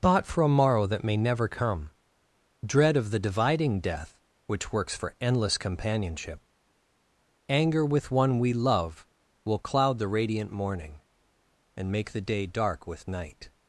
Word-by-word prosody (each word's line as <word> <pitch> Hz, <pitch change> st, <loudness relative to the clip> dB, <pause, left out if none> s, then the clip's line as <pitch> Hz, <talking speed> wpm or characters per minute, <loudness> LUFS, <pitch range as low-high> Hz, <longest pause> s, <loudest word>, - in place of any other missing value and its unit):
Thought 185 Hz, +1 st, +5 dB
for 170 Hz, -, +1 dB
a -, -, +5 dB
morrow 135 Hz, -7 st, +5 dB
that 110 Hz, +2 st, -3 dB
may 110 Hz, -1 st, 0 dB
never 120 Hz, +1 st, +1 dB
come, 100 Hz, -11 st, -3 dB, 0.7 s
dread 145 Hz, +7 st, +5 dB
of 110 Hz, -7 st, -1 dB
the 110 Hz, -, 0 dB
dividing 110 Hz, -, +1 dB
death 80 Hz, -3 st, -6 dB, 0.3 s
which -, -, -5 dB
works -, -, -2 dB
for -, -, -7 dB
endless 120 Hz, -4 st, +2 dB
companionship, 100 Hz, -3 st, -4 dB, 1.1 s
anger 155 Hz, +2 st, +3 dB
with 145 Hz, -1 st, +1 dB
one 130 Hz, -1 st, +3 dB
we 120 Hz, 0 st, +2 dB
love, 85 Hz, -, 0 dB, 0.4 s
will 110 Hz, -1 st, 0 dB
cloud 135 Hz, +4 st, +2 dB
the 105 Hz, -3 st, -2 dB
radiant 110 Hz, 0 st, -1 dB
morning, 90 Hz, -7 st, -6 dB, 0.8 s
and 95 Hz, 0 st, -5 dB
make 105 Hz, 0 st, -3 dB
the 110 Hz, -, -5 dB
day 100 Hz, 0 st, -2 dB
dark 100 Hz, -2 st, -3 dB
with 85 Hz, +1 st, -11 dB
night. 90 Hz, -5 st, -9 dB
110 Hz, 155 wpm, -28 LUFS, 95-130 Hz, 1.1 s, Thought